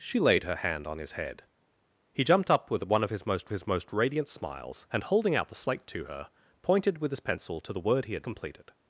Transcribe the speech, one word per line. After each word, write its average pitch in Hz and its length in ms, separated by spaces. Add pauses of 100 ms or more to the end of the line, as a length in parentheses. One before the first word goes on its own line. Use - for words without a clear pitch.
She - 160
laid 117 260
her 87 100
hand 78 320
on 78 100
his 78 140
head. 69 320 (680)
He - 120
jumped 175 260
up - 220
with 107 100
one 104 220
of 104 80
his 104 160
most 95 240
his 101 160
most 90 240
radiant 135 340
smiles, 67 640
and 110 140
holding 196 320
out 87 100
the - 80
slate - 320
to 76 200
her, 71 240 (320)
pointed 190 360
with 147 140
his 131 80
pencil 90 400
to - 120
the 95 60
word 117 280
he 110 80
had 80 100
completed. - 500 (180)